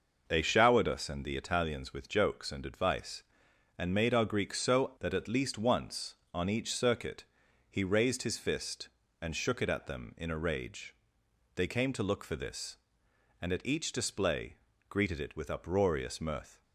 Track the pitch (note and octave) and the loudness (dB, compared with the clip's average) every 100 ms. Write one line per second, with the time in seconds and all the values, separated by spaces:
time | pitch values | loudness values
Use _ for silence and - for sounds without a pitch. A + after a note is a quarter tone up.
0 | _ _ _ E2 D#2+ A2 A#2+ A#2+ D#2+ C2 | _ _ _ 0 4 6 8 8 4 -2
1 | - C#2+ C#2 C2+ - F2 E2 C#2+ C2 C#2+ | -4 -6 -4 -6 0 0 0 -4 -8 -12
2 | - G#2 F2 - - C2+ - - F#2 B1 | -2 2 2 2 -10 -8 -10 -2 0 0
3 | - - _ _ _ _ _ - F2 G2 | -6 -14 _ _ _ _ _ -6 -2 2
4 | A#2+ A#2+ G#2+ G#2+ F#2 - - B2+ C3+ - | 4 2 2 0 -2 -2 2 2 2 -4
5 | F2+ F2+ - B2+ C3+ - A2+ F#2+ A1+ - | -2 -2 0 -2 -2 0 2 2 0 -10
6 | - - _ E2+ F2+ A2 - - B2 A#2+ | -10 -14 _ -2 0 0 -2 0 2 0
7 | - - - _ _ _ _ G2 F#2 G#2 | -4 -10 -18 _ _ _ _ -2 4 6
8 | B2+ A#2+ A#2+ - - C#2+ - - - _ | 6 2 -2 -2 0 -2 -4 -10 -14 _
9 | _ _ E2 D#2 - A#2+ G2 D#2 - C2 | _ _ -4 -2 -2 0 0 0 -4 -10
10 | A1+ - E2 D#2+ E2 C#2 A#1+ - - _ | -10 -8 -4 0 0 0 -4 -12 -16 _
11 | _ _ _ _ _ - F2+ A#2+ C3 B2 | _ _ _ _ _ -4 -2 0 -2 0
12 | G2 G2+ - D2 B1 - - - _ _ | 0 0 -2 -8 -6 -8 -12 -14 _ _
13 | _ _ _ _ F2 F2+ A#2+ D#3 - - | _ _ _ _ -4 -2 -2 -4 -2 -4
14 | - - F#2+ C#2 A1+ - _ _ _ G2+ | -6 0 0 0 -6 -14 _ _ _ 0
15 | G2+ D2+ B1+ - C#2+ D2+ E2 F#2+ G2 D2 | 0 0 -6 -8 -6 -6 -2 2 4 2
16 | B1 - D#2 C#2+ - - _ | -4 -6 -4 -6 -8 -20 _